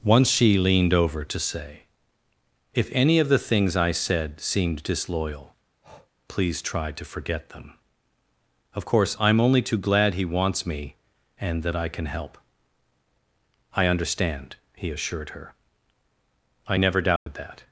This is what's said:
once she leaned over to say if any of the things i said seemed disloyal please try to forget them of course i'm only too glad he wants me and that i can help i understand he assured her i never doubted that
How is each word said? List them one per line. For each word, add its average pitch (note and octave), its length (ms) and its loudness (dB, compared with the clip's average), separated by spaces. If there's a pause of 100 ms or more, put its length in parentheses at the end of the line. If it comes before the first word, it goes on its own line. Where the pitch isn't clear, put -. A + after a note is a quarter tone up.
once A#2 280 6
she G#2+ 260 4
leaned F#2 380 4
over D#2+ 280 2
to - 140 -8
say D2 460 -8 (880)
if A2+ 180 0
any D3 280 4
of D3 100 0
the C#3 80 6
things G2 380 2
i E2+ 160 2
said D#2+ 500 -2
seemed E2+ 440 -2
disloyal D#2+ 720 -6 (720)
please F2 340 -2
try D#2 300 -4
to D#2 120 -10
forget D#2+ 440 -6
them - 240 -18 (1000)
of G2+ 120 -6
course G#2 340 2
i'm G#2+ 220 4
only B2+ 220 4
too A2+ 160 -2
glad G2+ 380 2
he F2+ 220 -2
wants F#2+ 280 0
me D2 300 -6 (440)
and E2 220 -4
that E2+ 140 -4
i E2 120 -4
can E2 160 -8
help D#2 320 -8 (1400)
i F#2 140 0
understand E2+ 680 -2 (200)
he F2+ 140 -6
assured D#2 400 -8
her - 240 -16 (1120)
i G2 80 0
never F#2 260 2
doubted E2+ 340 0
that - 260 -16 (100)